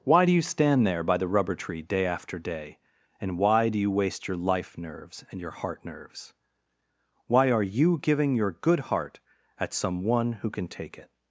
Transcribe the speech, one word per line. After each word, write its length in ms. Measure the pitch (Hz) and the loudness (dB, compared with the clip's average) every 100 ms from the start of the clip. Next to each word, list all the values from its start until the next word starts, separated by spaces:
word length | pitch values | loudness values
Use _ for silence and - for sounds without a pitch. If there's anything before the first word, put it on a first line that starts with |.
Why 220 | - 165 | 6 6
do 60 | 180 | 6
you 100 | 175 | 4
stand 460 | - - 147 135 104 | 2 0 4 4 4
there 160 | 85 | 2
by 140 | 82 90 | 0 0
the 100 | 90 | 2
rubber 260 | 101 95 | 2 0
tree 300 | 87 - 82 | -4 -6 -8
day 240 | 80 95 92 | -2 0 0
after 320 | 85 - 87 | -4 -8 -10
day? 400 | 85 80 73 - _ _ _ _ | -6 -8 -10 -16 _ _ _ _
And 180 | 95 87 | -6 0
why 320 | 101 110 113 | 2 4 2
do 80 | 107 | 0
you 140 | 101 | 0
waste 360 | 98 98 - - | 0 -2 -4 -6
your 80 | |
life 400 | 90 90 92 90 | -2 0 0 -4
nerves 480 | - 82 78 78 - - | -12 -12 -12 -16 -20 -14
and 100 | 92 | -10
your 120 | 85 | -10
heart 340 | - 92 80 | -8 -8 -8
nerves? 480 | 85 76 73 - - _ _ _ _ _ _ _ _ _ _ | -12 -14 -16 -18 -20 _ _ _ _ _ _ _ _ _ _
Why 240 | 120 135 | 4 4
are 100 | 117 | 2
you 380 | 98 104 170 165 | 0 2 2 2
giving 340 | - 139 143 | 0 0 0
your 180 | 123 104 | 0 0
good 280 | - 165 170 | 0 0 0
heart 400 | - 92 73 - _ _ _ _ | 0 -4 -4 -12 _ _ _ _
at 160 | 92 | -6
some 280 | - 98 90 | -2 -2 -2
one 300 | 98 120 117 | 0 0 0
who 160 | 110 110 | -4 -6
can 180 | 107 87 | -6 -8
take 300 | - 80 - | -8 -12 -12
it? 140 | - _ _ | -20 _ _